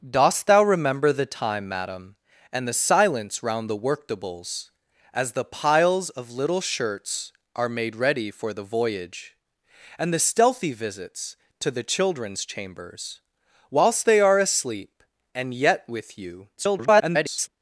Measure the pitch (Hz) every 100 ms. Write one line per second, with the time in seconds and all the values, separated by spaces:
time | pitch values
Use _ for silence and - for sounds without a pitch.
0 | 131 131 151 - - 202 208 180 143 139
1 | 147 139 135 - 113 104 98 92 92 92
2 | 92 101 _ _ _ 127 123 117 - 180
3 | 208 127 104 - 117 113 110 104 123 147
4 | - 104 95 87 87 - - _ _ _
5 | _ 120 127 131 120 - 151 156 175 185
6 | 180 - 120 120 147 185 - - 117 101
7 | - - - _ _ - 120 117 113 110
8 | 131 143 107 - 113 104 101 113 117 101
9 | 90 - - _ _ _ _ _ - -
10 | 165 165 - - 240 247 165 110 110 95
11 | 87 - - - _ _ 147 123 113 -
12 | 190 151 107 98 - - 95 90 87 -
13 | - - _ _ _ _ _ 135 202 233
14 | - 214 196 196 196 - 127 104 - _
15 | _ _ _ 127 131 123 143 185 - 113
16 | - - 90 90 98 - 202 202 117 214
17 | 160 165 156 - - _